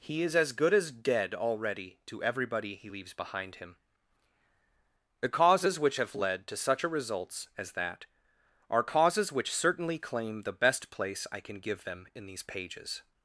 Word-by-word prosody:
He 160 +1 -2
is 170 -1 -1
as 160 -4 +5
good 155 - +3
as 195 -7 +5
dead 115 -2 0
already 105 -5 -3
to - - -10
everybody 115 -5 -1
he 100 +2 -15
leaves 95 -2 -11
behind 95 -1 -7
him. 90 0 -16 1.4
The - - +2
causes 180 0 +6
which 145 -2 +3
have - - -1
led 95 -1 -2
to - - -7
such 135 +4 +2
a 170 - +2
results 145 -8 -4
as - - -8
that - - -4 0.6
are 115 +1 +4
causes 175 +6 +4
which - - -1
certainly 165 -1 +2
claim 110 -6 -5
the - - -5
best - - +3
place 95 +1 -4
I 105 - -6
can 100 0 -13
give 100 -4 -5
them 90 0 -9
in 100 - -14
these 95 -2 -9
pages." 90 -3 -8
115 Hz, 175 wpm, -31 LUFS, 100-160 Hz, 1.4 s, causes